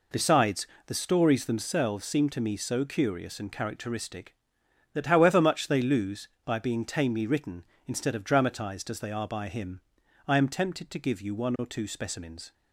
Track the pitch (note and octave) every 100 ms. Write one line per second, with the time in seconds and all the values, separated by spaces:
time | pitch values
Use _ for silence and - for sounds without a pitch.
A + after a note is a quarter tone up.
0 | _ - - D3+ A2 F#2+ - - - A#2
1 | - F3+ E3 C3 - A2 - F3 A#2+ G2+
2 | - D3+ D3 C3 A2 G#2 - B2 C#3 -
3 | B2 F2 F2+ - G2+ - G#2+ - A#2+ A2+
4 | - F2+ - _ _ _ _ _ _ D3+
5 | C3+ E3+ E3+ F3+ D#3+ - - C#3+ B2+ C3+
6 | G2 G2+ - _ - A2+ B2 A#2 A2+ -
7 | C3+ A2+ A2 D3 G#2 F2 - _ - B2
8 | C#3+ A2+ G2 C#3 B2+ - G#2 F#2+ - A2+
9 | G#2+ G#2+ G#2 G#2+ G2+ A#2 F#2 F#2 _ _
10 | _ _ - C#3 C#3 - F#3 E3+ E3+ F3
11 | C#3 G2 G2+ G#2 B2 B2 A#2+ - G#2 -
12 | G2+ - E2 E2 - _ _